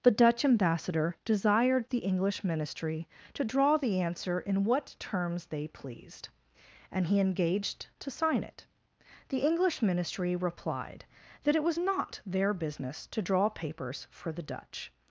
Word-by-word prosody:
The 245 - +9
Dutch 235 +2 +6
ambassador 170 - +3
desired 225 +4 +3
the 250 -2 0
English 195 +1 0
ministry 160 -1 -3 0.3
to 285 - 0
draw 275 +6 +4
the 220 -11 0
answer 175 +1 -2
in 195 +1 0
what 255 +7 +1
terms 175 -3 -3
they 150 -1 -5
pleased; 135 -6 -13 0.6
and 185 -1 0
he 200 +3 +4
engaged 190 0 0
to 280 - -6
sign 320 +3 +1
it: - - -16 0.6
the 265 - 0
English 330 +3 +2
ministry 180 -2 0
replied, 180 -1 -4 0.4
that 295 +1 +4
it 315 - +2
was 335 0 +1
not 375 +2 -1
their 195 +2 +1
business 150 -6 -6
to 220 - -3
draw 195 +2 +3
papers 150 - -7
for 165 - -7
the 165 +2 -7
Dutch. 150 - -9
195 Hz, 150 wpm, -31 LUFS, 170-245 Hz, 0.6 s, The